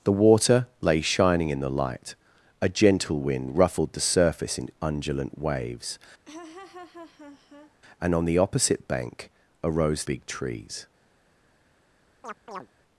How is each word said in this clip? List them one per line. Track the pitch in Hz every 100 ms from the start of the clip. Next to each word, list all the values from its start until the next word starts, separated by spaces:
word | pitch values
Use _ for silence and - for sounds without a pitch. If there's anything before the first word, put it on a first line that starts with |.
The | -
water | 98 107 110 - 123 123 _
lay | 87 78
shining | 78 - 92 87 80
in | 69
the | 69
light, | 67 65 62 - - _ _ _ _
a | 98
gentle | - 104 95 - 76
wind | 69 65 65 73
ruffled | 90 - 78
the | 73
surface | - 92 85 - - -
in | - _
undulant | 80 76 73 69 67 -
waves, | 76 69 60 60 - - - - - 311 330 339 359 359 359 339 320 _ 294 285 _ 285 302 _ - -
and | 87
on | 85
the | 85 85
opposite | 95 135 - - -
bank | 65 60 - - _ _ _
arose | 85 80 78 78
big | - 64 -
trees. | - 65 57 52 - - _ _ _ _ _ _ _ _ _ _ _ _ _ 247 - - - 123 _ _